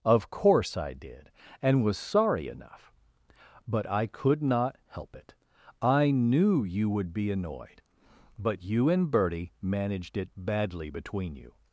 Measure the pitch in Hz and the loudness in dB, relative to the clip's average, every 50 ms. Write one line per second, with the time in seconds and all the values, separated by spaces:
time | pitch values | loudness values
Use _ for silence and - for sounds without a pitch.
0 | _ 110 117 113 - - - - - 202 190 127 98 - - 92 78 71 65 69 | _ 6 4 4 4 -2 -10 2 4 6 6 6 2 0 -6 -6 -6 -6 -8 -12
1 | - 65 60 65 - - _ _ - - - - - 135 139 131 110 107 98 - | -14 -16 -16 -18 -20 -20 _ _ -20 -20 -14 -2 2 2 4 4 4 2 0 -2
2 | - - - 208 220 220 151 87 73 60 62 64 - - - - - - _ _ | -6 0 0 2 2 2 0 -2 -4 -8 -10 -12 -16 -18 -20 -20 -20 -20 _ _
3 | _ _ _ _ _ _ - - - - - - _ - 107 107 104 - 101 104 | _ _ _ _ _ _ -20 -20 -20 -20 -20 -16 _ -4 -2 -2 -2 0 -2 -2
4 | 113 110 - - - 135 151 151 151 135 123 120 120 131 - _ _ _ - 131 | -2 -2 -6 0 2 2 2 2 2 0 0 0 0 -2 -6 _ _ _ -12 -12
5 | 120 _ - - - - - _ _ _ _ _ - - _ _ - 120 135 143 | -12 _ -16 -20 -20 -20 -20 _ _ _ _ _ -20 -20 _ _ 0 2 4 4
6 | 147 143 139 131 120 117 123 151 190 208 196 147 107 90 87 101 107 107 104 104 | 4 4 4 4 4 4 4 4 4 4 4 2 0 0 -2 0 0 0 0 0
7 | 98 85 85 107 104 104 98 95 90 80 71 62 58 - - - _ _ _ _ | -2 -2 -2 -2 -2 0 -2 -2 -4 -4 -8 -10 -12 -18 -20 -20 _ _ _ _
8 | _ _ - - - - - - 101 113 104 92 90 95 107 117 127 156 180 185 | _ _ -20 -20 -20 -20 -16 -4 -2 -2 -2 -2 -4 -2 0 2 2 4 2 2
9 | 185 151 127 110 95 87 85 85 87 87 _ _ - 92 98 101 101 101 101 92 | 2 2 2 2 2 2 0 -4 -8 -10 _ _ -4 -2 -2 0 -2 -2 -4 -6
10 | 87 - - 104 92 - _ 101 92 107 107 107 107 95 87 85 80 76 71 87 | -8 -6 -6 -6 -6 -6 _ -10 -6 -4 -2 -2 -2 -4 -4 -8 -10 -8 -10 -10
11 | - - - 101 92 85 73 67 62 60 - _ _ _ | -10 -6 -6 -4 -4 -4 -8 -10 -16 -20 -20 _ _ _